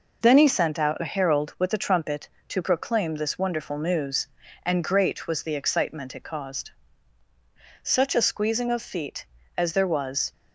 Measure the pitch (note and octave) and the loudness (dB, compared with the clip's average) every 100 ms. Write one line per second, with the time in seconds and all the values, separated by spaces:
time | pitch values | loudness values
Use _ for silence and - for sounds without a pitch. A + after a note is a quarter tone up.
0 | _ _ A#3 C4+ D4+ - E3 D#3 D3+ D#3 | _ _ 6 8 8 4 0 2 0 0
1 | E3 G3 F3+ D3 D3 - F#3 G#3 - F3+ | -4 0 2 2 0 -2 -2 0 0 0
2 | D#3 D3 - _ _ F#3+ F3 E3 - A3+ | 0 -6 -8 _ _ -4 0 0 0 -2
3 | E3 D#3 D3+ - F#3 D#3+ - D3 E3 F3 | 0 -2 -4 -2 -2 -2 -4 -4 0 0
4 | C#3 C3+ - _ - - - F3+ D#3+ G3 | -2 -4 -6 _ -20 -8 -2 -2 2 2
5 | F3+ - - D#3+ - D3 - - - D#3 | 2 -2 -4 -4 -4 -4 -2 -2 -4 -6
6 | C3+ C#3+ - D#3 C3+ C#3 - - _ _ | -10 -10 -8 -8 -6 -10 -12 -20 _ _
7 | _ _ _ _ _ _ - - - - | _ _ _ _ _ _ -20 -14 -2 0
8 | C4+ B3 - - G#3+ A3+ A#3+ A#3+ - F3 | 2 2 0 0 -2 0 -2 -4 -4 -6
9 | D3 - - - _ - E3+ G3 F#3+ D3+ | -6 -10 -18 -20 _ -4 0 0 2 0
10 | C3+ C#3 - _ _ | -2 -4 -6 _ _